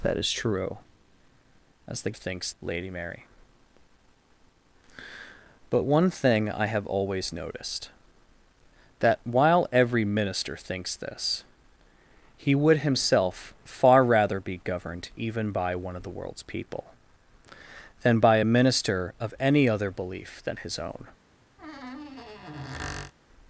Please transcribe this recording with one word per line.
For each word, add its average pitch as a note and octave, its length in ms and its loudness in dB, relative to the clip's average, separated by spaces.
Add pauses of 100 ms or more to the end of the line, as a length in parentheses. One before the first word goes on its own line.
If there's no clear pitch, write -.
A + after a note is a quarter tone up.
"That F2+ 160 0
is - 140 -2
true G2 480 -2 (1080)
as - 140 -8
the A2 100 -4
thinks, F#2 500 -8
Lady F#2 300 -6
Mary. F2 380 -10 (2500)
But A2+ 140 2
one D3+ 260 4
thing G#2+ 400 2
I G#2 160 -2
have G#2 200 -2
always G2 460 -2
noticed. - 580 -10 (1080)
That A2+ 240 4
while D3+ 480 4
every A#2+ 320 4
minister G2+ 500 -2
thinks - 400 -8
this, - 480 -8 (960)
he C#3 160 2
would D3+ 260 4
himself A#2+ 720 0 (120)
far C3 400 8
rather G#2+ 340 4
be F#2 240 -6
governed F2 540 -6
even A2 340 -4
by F2+ 240 -2
one F2+ 220 -8
of F2 80 -12
the F#2 120 -10
world's F2+ 280 -12
people, - 500 -10 (1080)
than A#2 180 4
by A2+ 160 8
a A2 80 4
minister A2+ 760 2
of A2+ 200 -8
any C#3 280 4
other G#2 220 0
belief F#2 560 -10
than - 120 -6
his - 200 -10
own. - 300 -10 (2500)